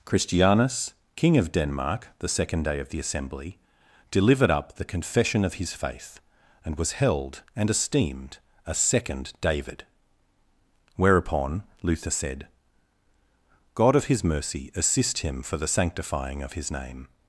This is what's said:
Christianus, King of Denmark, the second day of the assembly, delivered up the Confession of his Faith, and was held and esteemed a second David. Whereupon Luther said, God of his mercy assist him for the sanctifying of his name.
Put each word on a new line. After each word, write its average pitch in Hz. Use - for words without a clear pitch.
Christianus, 98
King 160
of 85
Denmark, 73
the -
second 82
day 76
of 67
the 80
assembly, 69
delivered 127
up 73
the -
Confession 101
of 87
his -
Faith, -
and 78
was 82
held 71
and 107
esteemed 69
a 78
second 71
David. 76
Whereupon 87
Luther 82
said, 67
God 123
of 147
his 127
mercy 73
assist -
him 67
for -
the 76
sanctifying 71
of 67
his 76
name. 65